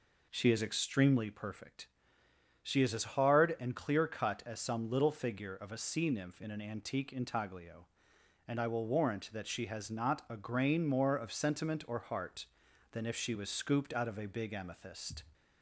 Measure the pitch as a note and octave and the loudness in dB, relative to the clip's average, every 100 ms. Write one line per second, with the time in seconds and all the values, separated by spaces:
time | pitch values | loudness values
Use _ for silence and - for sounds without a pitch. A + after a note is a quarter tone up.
0 | _ _ _ - B2 A2 G#2+ - - - | _ _ _ 4 4 4 2 -2 0 6
1 | C#3 C3 G#2+ - G#2 - - - - _ | 6 6 2 -6 -10 -10 -16 -18 -20 _
2 | _ _ _ _ _ _ - C#3 B2+ A2+ | _ _ _ _ _ _ 0 4 4 2
3 | - - C3+ D3 E3 E3 B2 A#2 - D3 | -2 4 8 8 6 2 -4 -4 0 2
4 | D#3+ - G#2+ G2+ A#2+ A2 - A#2 A2+ B2+ | 2 0 -2 -2 -8 -8 -4 -2 0 2
5 | D3 - B2 G2+ G2+ F#2+ G2+ A2+ - D#3 | 2 2 -4 -4 -8 -8 -8 -8 -4 0
6 | E3 A2+ F2+ - G#2+ G#2 G#2 A2 - C3+ | 0 0 -4 -10 -8 -6 -6 -8 -4 -4
7 | C3+ C3 A#2+ A#2 G#2 F#2 E2+ E2 F2 _ | -4 -6 -2 -2 -4 -8 -14 -18 -20 _
8 | _ _ _ _ - A#2 A#2 A2+ A2+ C#3+ | _ _ _ _ -6 -2 0 0 0 2
9 | C#3+ G2 - A2 G2+ - A2 A2 G2 A2 | 2 0 -6 -8 -6 -4 -4 -6 -6 0
10 | A#2+ D3+ - A2+ G2+ B2 C3+ D#3+ D#3 C3 | 0 0 -4 -10 -2 2 4 4 4 4
11 | C#3 C#3+ A2+ - D3+ D3+ D#3+ D#3+ - A#2 | 4 2 -2 -2 0 0 -2 -4 -4 -6
12 | - G#2+ F2 - - _ _ _ _ A2+ | -2 -4 -4 -10 -16 _ _ _ _ -4
13 | A2+ A2+ - A2 G2+ - - C#3+ C#3 A#2+ | -4 -2 -2 -4 -4 -6 2 2 2 -2
14 | A#2 G2+ G#2 A2+ A2 G#2 F2+ E2 F#2 - | -2 -4 -6 -4 -4 -6 -8 -12 -14 -12
15 | - - - _ _ _ | -10 -10 -14 _ _ _